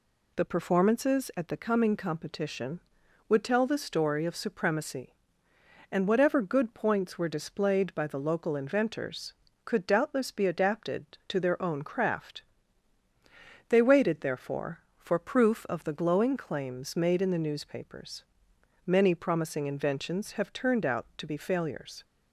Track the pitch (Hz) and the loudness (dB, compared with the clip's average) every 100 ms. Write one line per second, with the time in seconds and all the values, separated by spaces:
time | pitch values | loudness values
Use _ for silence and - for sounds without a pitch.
0 | _ _ _ - 170 175 - 180 196 233 | _ _ _ -4 -2 -2 2 4 6 4
1 | 269 269 - - 160 151 - 233 226 214 | 2 0 -2 -10 -8 -8 0 2 2 0
2 | 196 160 156 - 151 - 127 170 _ _ | -4 -6 -8 -8 -8 -6 -8 -8 _ _
3 | _ _ _ 214 214 247 262 285 - 170 | _ _ _ 2 4 2 2 -2 -2 0
4 | 156 147 165 - 214 - 185 156 - 135 | 0 0 -2 -4 -10 -2 -2 -2 -4 -10
5 | 123 _ _ _ _ _ _ - - 196 | -12 _ _ _ _ _ _ -20 -6 -2
6 | 190 226 294 294 190 262 240 - 214 208 | 2 4 4 2 2 0 0 0 0 2
7 | 185 - 170 156 - - 202 190 185 - | 0 -4 -4 -4 -8 -2 2 2 0 -2
8 | 151 139 147 165 175 143 139 202 220 - | -4 -2 -2 -2 -2 -4 -2 -2 -2 -4
9 | 113 - - _ _ _ - 233 - 202 | -8 -10 -14 _ _ _ -4 -4 2 2
10 | 302 269 247 - 190 170 190 220 - 131 | 2 -4 -4 -2 -2 2 0 0 -6 -8
11 | 143 - _ 190 175 180 180 143 147 - | -10 -20 _ -2 0 0 -2 -4 -6 -2
12 | 196 101 - - _ _ _ _ _ _ | 0 -2 -8 -20 _ _ _ _ _ _
13 | _ _ _ - - - _ 233 240 277 | _ _ _ -20 -20 -20 _ 4 8 6
14 | 208 156 143 127 - 135 - 165 _ _ | 6 0 -4 -4 -6 -6 -6 -12 _ _
15 | - 170 - 262 220 226 - 170 - 147 | -2 -2 2 4 4 2 -6 -6 -6 -2
16 | 170 180 240 277 - 151 135 127 135 175 | 2 2 2 -2 -4 -6 -6 -8 -6 0
17 | 170 180 190 175 156 147 - 120 - - | 2 2 2 0 -2 -4 -8 -12 -12 -16
18 | - - _ _ _ _ _ _ - 180 | -16 -18 _ _ _ _ _ _ 0 4
19 | 196 170 - 165 160 156 143 143 147 139 | 4 2 0 -2 -2 -4 -4 -2 -2 -2
20 | - 180 208 - 190 - 254 247 160 117 | -4 -6 -6 -6 -6 -2 0 2 2 -2
21 | - - 151 147 - 180 160 - - - | -4 -14 -8 -8 -2 -2 -2 -6 -12 -18
22 | _ _ _ | _ _ _